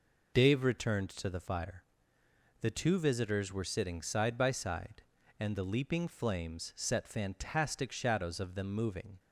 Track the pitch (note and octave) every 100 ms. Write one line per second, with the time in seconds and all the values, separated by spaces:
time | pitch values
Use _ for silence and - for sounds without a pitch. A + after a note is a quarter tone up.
0 | _ _ _ B2 C3+ C#3+ C3 A2+ A#2 G#2
1 | F#2+ - G2+ F2 - F2+ E2+ F#2 _ _
2 | _ _ _ _ _ _ A2+ - D#3 F#3+
3 | D#3 A#2+ G#2+ G#2 F#2+ G2 F#2 - F2+ E2+
4 | - A2 A2+ A#2+ B2+ C3 - E2+ F2+ -
5 | - _ _ _ G#2+ G2 F#2 A2+ C#3 E3+
6 | E3+ - A#2 F2+ E2 E2 - - - A2+
7 | - A2+ G2 F#2+ - D#3 D3 - C3 -
8 | B2 A2 E2+ E2+ F#2 F#2+ F#2+ G#2 A2+ F#2
9 | G2+ G2 _